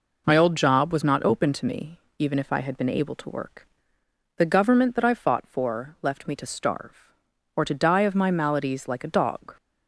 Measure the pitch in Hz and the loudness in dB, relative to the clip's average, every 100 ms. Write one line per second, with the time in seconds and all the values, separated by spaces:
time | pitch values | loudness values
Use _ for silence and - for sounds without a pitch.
0 | _ _ - 156 170 165 143 131 160 160 | _ _ 2 6 4 4 4 4 2 0
1 | 147 139 - 117 151 143 127 - 151 170 | 0 0 0 0 0 0 -4 -6 -10 -16
2 | _ _ 143 139 - 139 139 131 127 143 | _ _ -4 -2 -4 -4 -4 -4 -4 -2
3 | 143 - - - - - _ _ _ _ | -4 -8 -10 -10 -12 -16 _ _ _ _
4 | _ _ _ _ 165 196 202 247 254 233 | _ _ _ _ 2 4 4 4 2 2
5 | 240 240 151 123 _ - 123 113 143 - | 0 0 0 -2 _ -4 -2 -4 -8 -6
6 | 143 139 - 143 123 - 131 87 - _ | -6 -4 -8 -8 -8 -4 -4 -4 -10 _
7 | _ _ _ _ _ - 151 139 160 185 | _ _ _ _ _ -6 -4 0 2 4
8 | 208 190 190 170 147 147 139 131 - 123 | 2 2 0 0 0 -2 -4 -6 -6 -8
9 | 160 190 127 - - - _ _ | -2 0 0 -4 -16 -20 _ _